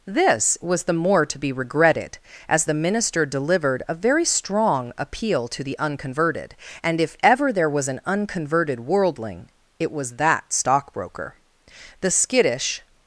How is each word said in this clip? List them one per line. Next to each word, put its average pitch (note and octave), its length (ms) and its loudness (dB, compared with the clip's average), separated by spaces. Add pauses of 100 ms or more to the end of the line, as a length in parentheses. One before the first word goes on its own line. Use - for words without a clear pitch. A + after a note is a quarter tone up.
This G3+ 560 2
was E3+ 220 0
the F3+ 100 0
more E3+ 340 4
to - 100 -8
be C#3 140 -4
regretted, C3 640 0 (300)
as D#3+ 180 2
the D#3 100 0
minister E3+ 520 0
delivered C#3 600 0
a D#3+ 80 -4
very B3+ 300 0
strong F#3+ 760 0
appeal D#3+ 520 -2
to - 120 -10
the C3+ 160 -6
unconverted, C#3+ 800 -4 (280)
and E3 160 0
if D#3+ 220 0
ever B3+ 300 6
there E3 180 2
was C#3+ 180 0
an C3 180 -6
unconverted E3 760 -2
worldling, A#2+ 680 -2 (300)
it E3 100 -2
was B2+ 260 -8
that D3 360 2
stockbroker. - 840 -2 (640)
The F3+ 120 0
skittish - 720 0 (240)